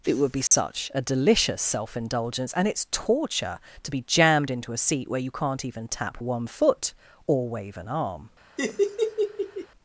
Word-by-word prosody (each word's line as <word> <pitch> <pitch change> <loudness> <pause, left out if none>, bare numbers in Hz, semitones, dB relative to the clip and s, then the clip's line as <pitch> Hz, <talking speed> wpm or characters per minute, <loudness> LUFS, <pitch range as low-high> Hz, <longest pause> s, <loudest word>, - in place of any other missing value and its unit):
It - - +2
would 140 -1 +2
be 135 - -3
such 130 - +4
a 135 - 0
delicious 135 - +3
self 110 +1 -1
indulgence 120 +1 -3
and 180 +3 +3
it's - - -1
torture 260 +8 0 0.2
to 150 - -8
be 135 -4 -4
jammed 155 -4 +6
into 120 -2 -6
a 115 - -6
seat 135 +1 +1
where 130 +2 -1
you 130 +1 -5
can't 135 0 -3
even 115 -3 -8
tap 105 - -5
one 120 -1 -4
foot - - +2 0.3
or 125 -2 +1
wave 105 -4 -9
an - - -12
arm. - - -5
130 Hz, 170 wpm, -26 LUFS, 120-145 Hz, 0.3 s, jammed